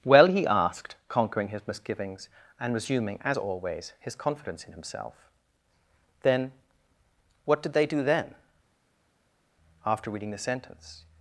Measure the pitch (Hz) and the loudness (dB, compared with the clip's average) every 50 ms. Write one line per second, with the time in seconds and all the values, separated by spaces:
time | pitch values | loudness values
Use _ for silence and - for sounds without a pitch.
0 | _ 127 135 139 160 185 185 202 - - 104 98 87 87 - - - - - _ | _ 10 10 10 10 10 6 2 2 2 2 2 2 2 0 -6 -16 -16 -18 _
1 | _ _ - 123 113 104 - 110 101 98 107 104 - - 104 - _ - 107 - | _ _ 0 0 0 2 0 -4 -4 -4 -6 -8 -8 -8 -10 -8 _ -8 -6 -6
2 | 101 98 95 - - - _ - - - _ _ 120 120 120 113 107 - 135 127 | -6 -8 -8 -12 -16 -20 _ -20 -20 -20 _ _ -4 -2 -2 -4 -2 0 0 0
3 | 110 101 101 - - 135 139 139 98 101 92 92 92 90 82 78 - - - _ | 0 -2 -6 -6 -4 -4 -2 -2 -2 -4 -6 -4 -4 -6 -6 -6 -10 -14 -20 _
4 | - - - - - 147 147 147 - 101 85 82 - - 90 90 80 - - - | -14 -14 -12 -6 -4 -4 -4 -4 -8 -10 -10 -10 -14 -16 -16 -16 -14 -12 -12 -10
5 | 53 58 - _ _ _ _ _ _ _ _ _ _ _ _ _ _ _ _ _ | -12 -12 -14 _ _ _ _ _ _ _ _ _ _ _ _ _ _ _ _ _
6 | _ _ _ _ - 135 127 127 131 131 135 _ _ _ _ _ _ _ _ _ | _ _ _ _ 2 2 2 2 0 -6 -10 _ _ _ _ _ _ _ _ _
7 | _ _ _ _ _ _ _ _ _ - 151 147 - 165 139 151 151 147 156 147 | _ _ _ _ _ _ _ _ _ 2 2 2 2 -2 0 0 0 2 0 -2
8 | 131 135 156 160 101 - - - _ _ _ _ _ _ _ _ _ _ _ _ | 0 2 0 0 -2 -8 -14 -20 _ _ _ _ _ _ _ _ _ _ _ _
9 | _ _ _ _ _ _ _ _ _ _ _ _ _ _ _ _ - 107 110 - | _ _ _ _ _ _ _ _ _ _ _ _ _ _ _ _ -2 -2 -2 -2
10 | - 113 104 104 104 107 104 101 - 123 127 127 - - - - - - - - | -2 -8 -8 -6 -8 -8 -10 -8 -6 -6 -6 -6 -8 -16 -20 -20 -20 -20 -20 -20
11 | - _ _ _ | -20 _ _ _